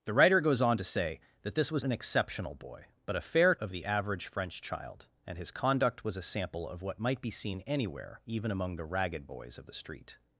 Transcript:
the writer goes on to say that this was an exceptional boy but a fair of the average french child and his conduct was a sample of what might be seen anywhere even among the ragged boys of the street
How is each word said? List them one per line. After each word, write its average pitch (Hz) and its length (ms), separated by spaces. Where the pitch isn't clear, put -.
the 107 100
writer 180 260
goes 143 220
on 117 140
to 98 60
say 85 360
that 107 100
this 151 180
was 151 140
an 131 80
exceptional 104 600
boy - 320
but 95 80
a 87 60
fair 175 380
of 101 120
the 92 160
average 101 400
french 92 340
child - 460
and 87 140
his 87 120
conduct 127 540
was 104 100
a 92 80
sample 87 460
of 87 140
what 95 160
might 127 240
be 113 80
seen 95 300
anywhere 76 680
even 113 240
among 92 260
the 80 80
ragged 82 420
boys 62 300
of - 80
the - 80
street - 460